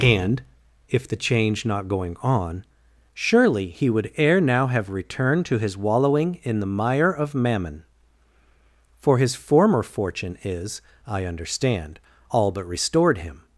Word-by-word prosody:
And, 115 0 +4 0.5
if - - -1
the - - -4
change 110 -3 0
not 100 -3 -3
going 95 -3 -4
on, 95 -9 -1 0.5
surely 225 - +4
he 105 +10 -1
would 110 -2 -1
ere 155 +5 +5
now 135 -3 +3
have 115 -6 -1
returned 130 - -1
to 125 - +1
his 105 -3 -4
wallowing 140 - +1
in 115 -5 -2
the 100 - -3
mire 120 - +2
of 150 -4 -4
Mammon; 95 - -2 1.1
for 140 -3 +4
his 130 -1 +2
former 160 +10 +4
fortune 90 -2 -6
is, 100 +3 -7 0.2
I 95 -3 -5
understand, 85 - -3 0.3
all 105 -4 +2
but 100 0 -8
restored 160 - +2
him. 85 -5 -14
110 Hz, 145 wpm, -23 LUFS, 95-135 Hz, 1.1 s, ere